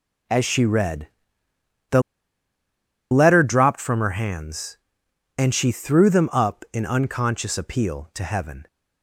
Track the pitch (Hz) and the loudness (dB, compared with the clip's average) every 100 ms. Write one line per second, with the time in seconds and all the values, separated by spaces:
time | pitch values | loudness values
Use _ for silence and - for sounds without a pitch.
0 | _ _ _ 123 123 - 117 107 92 78 | _ _ _ -2 0 0 2 2 -2 -6
1 | 76 _ _ _ _ _ _ _ _ 131 | -12 _ _ _ _ _ _ _ _ 0
2 | - _ _ _ _ _ _ _ _ _ | 0 _ _ _ _ _ _ _ _ _
3 | _ 131 160 175 131 123 135 - - 113 | _ 4 6 6 4 2 2 0 -4 -2
4 | 107 92 110 85 78 80 - - _ _ | -2 -4 -6 -8 -10 -12 -14 -18 _ _
5 | _ _ _ - 131 - 127 - - 151 | _ _ _ -2 -2 0 -2 -4 2 4
6 | 202 180 165 127 107 - - 113 107 127 | 6 4 2 0 -2 -4 -10 -6 -2 -2
7 | 135 - 120 113 107 - - 127 101 71 | -2 -2 -2 -2 -6 -8 -6 -4 -4 -4
8 | 73 - 90 104 76 67 73 _ _ _ | -12 -10 -6 -6 -6 -14 -18 _ _ _